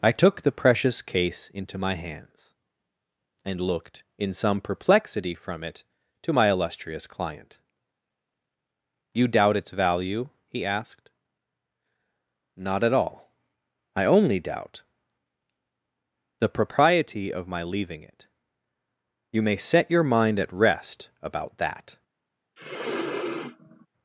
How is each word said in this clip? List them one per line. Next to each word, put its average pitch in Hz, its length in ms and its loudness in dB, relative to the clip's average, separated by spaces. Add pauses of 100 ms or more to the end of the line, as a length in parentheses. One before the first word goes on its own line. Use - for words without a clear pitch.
"I 110 80 4
took - 300 4
the 139 100 2
precious - 520 2
case - 480 -2
into 95 260 -10
my 95 160 -2
hands 82 600 -14 (920)
and 95 160 -4
looked 90 420 -4 (140)
in 98 160 -4
some 101 260 0
perplexity 101 760 0
from 82 280 -10
it 80 200 -12 (400)
to 165 100 -2
my 113 160 6
illustrious 82 560 -4
client. - 540 -10 (1500)
"'You 123 140 2
doubt 104 300 4
its 95 120 -6
value?' 95 600 0 (180)
he 107 180 -8
asked. - 460 -8 (1400)
"'Not 95 280 -2
at 117 100 4
all. 101 380 -2 (640)
I 98 100 2
only 147 340 4
doubt,' - 420 -10 (1600)
"'The 110 100 0
propriety 143 840 2
of 90 160 -8
my 90 140 -6
leaving 85 400 -6
it. - 260 -20 (1040)
You 110 120 0
may 104 140 0
set - 340 2
your 170 120 2
mind 113 360 2
at - 120 -4
rest 92 600 0 (100)
about 78 380 -8
that. - 380 -8 (2000)